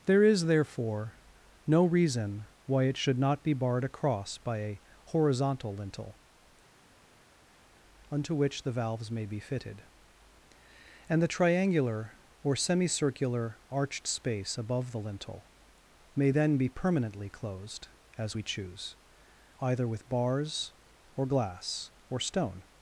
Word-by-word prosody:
There 195 +2 +8
is, 210 -5 +7
therefore, 115 -9 +1 0.5
no 160 +4 +8
reason 120 - +2 0.2
why 135 -1 +3
it 135 0 +1
should 135 -2 +2
not 140 +1 +2
be 155 - +3
barred 125 -2 0
across 130 -6 -2
by 120 -2 -4
a 105 -1 -6 0.3
horizontal 135 -8 +1
lintel, 100 -1 -11 1.9
unto 145 +2 -2
which 145 -1 +1
the 135 - -3
valves 115 -2 -4
may 110 -2 -4
be 105 +1 -7
fitted, 105 -2 -8 1.3
and 160 +1 +4
the 170 - +4
triangular 170 - +3 0.3
or 140 -2 +2
semicircular 135 -9 +1
arched 140 +1 -2
space 105 -6 -1
above 125 +1 -3
the 115 - -5
lintel 105 -2 -10 0.7
may 140 -1 +5
then 150 +1 +5
be 130 -1 +2
permanently 120 - -1
closed, 100 0 -10 0.3
as 110 0 -5
we 110 - -4
choose, 100 -1 -6 0.6
either 125 -1 +1
with 110 -2 -6
bars, 130 +5 0 0.4
or 135 - 0
glass, 120 -10 -2 0.2
or - - -2
stone. - - -2
130 Hz, 125 wpm, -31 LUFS, 110-145 Hz, 1.9 s, There